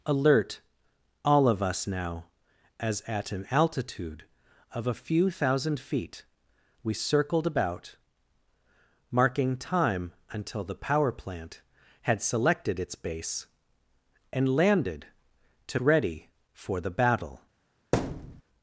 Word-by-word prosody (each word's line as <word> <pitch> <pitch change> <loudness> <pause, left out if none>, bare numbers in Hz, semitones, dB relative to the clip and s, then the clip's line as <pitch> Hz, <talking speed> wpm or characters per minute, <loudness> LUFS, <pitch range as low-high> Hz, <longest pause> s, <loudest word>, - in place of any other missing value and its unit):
Alert, 145 -6 +4 0.6
all 145 -2 +6
of 110 -4 +3
us 95 -2 0
now, 85 -3 -5 0.5
as 110 -3 -2
at 105 -3 -4
an 95 -1 -6
altitude 130 - 0 0.5
of 120 +1 -6
a 125 - +1
few 170 - +2
thousand 145 -1 0
feet 135 - -6 0.6
we 110 -1 -2
circled 150 +8 +2
about, 110 - -2 1.1
marking 130 +1 +3
time 125 - 0 0.2
until 105 -1 -6
the - - -7
power 145 -3 +1
plant 85 -6 -12 0.4
had - - +1
selected - - +2
its - - -5
base 80 0 -5 0.9
and 130 0 +2
landed 165 - +3 0.6
to - - -1
ready 125 - +2 0.2
for 95 - -5
the 90 +1 -5
battle. 90 - +1
125 Hz, 110 wpm, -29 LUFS, 95-145 Hz, 1.1 s, all